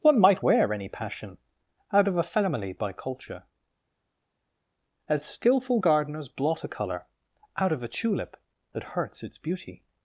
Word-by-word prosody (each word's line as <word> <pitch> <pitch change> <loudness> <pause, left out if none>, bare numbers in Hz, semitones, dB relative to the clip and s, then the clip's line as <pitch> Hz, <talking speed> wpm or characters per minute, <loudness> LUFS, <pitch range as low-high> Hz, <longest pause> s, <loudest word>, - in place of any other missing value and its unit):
One 305 -6 +8
might 195 0 +7
wear 105 - +4
any 100 -2 -5
passion - - -8 0.5
out 200 0 +6
of 185 -3 +1
a 170 - +4
family 155 - -1
by 100 +1 -4
culture, 130 +7 -8 1.6
as 150 -1 +1
skilful 250 - +2
gardeners 150 - +2
blot 155 +4 -1
a - - -3
colour - - -5 0.5
out 190 -4 +3
of 130 - -6
a 120 - -4
tulip 205 - -2 0.3
that - - -8
hurts - - -1
its - - -9
beauty. 180 +3 -6
160 Hz, 150 wpm, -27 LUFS, 135-200 Hz, 1.6 s, One